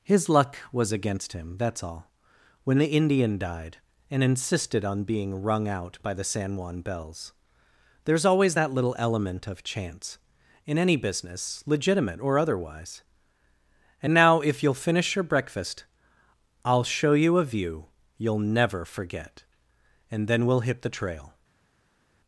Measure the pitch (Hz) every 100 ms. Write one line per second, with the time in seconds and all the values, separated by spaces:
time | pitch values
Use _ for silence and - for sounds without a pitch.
0 | - 196 170 151 131 - - 123 107 107
1 | 104 95 - 90 82 90 117 113 85 82
2 | - _ _ _ _ _ - 131 151 151
3 | 156 139 117 101 90 82 80 - _ _
4 | _ 135 131 127 - 175 - 113 98 98
5 | 101 110 98 95 104 107 104 98 87 -
6 | 107 95 95 110 98 98 87 87 85 87
7 | 78 85 - _ _ _ _ _ _ _
8 | - 160 190 185 196 160 156 131 123 123
9 | 117 113 98 92 - 92 - - 90 82
10 | - - _ _ _ _ - 151 180 151
11 | 104 87 90 90 - - - 151 180 196
12 | 107 85 135 139 160 101 80 78 87 -
13 | _ _ _ _ _ _ _ _ _ _
14 | - 165 165 165 151 139 147 131 - 170
15 | 170 202 170 143 127 - 90 - - _
16 | _ _ _ _ _ _ 123 123 123 -
17 | 151 147 160 180 147 110 87 78 - _
18 | _ _ 113 107 107 113 120 95 82 -
19 | 90 82 80 - _ _ _ _ _ _
20 | _ 110 107 117 120 127 120 127 123 -
21 | 95 78 71 _ _ _ _ _ _ _
22 | _ _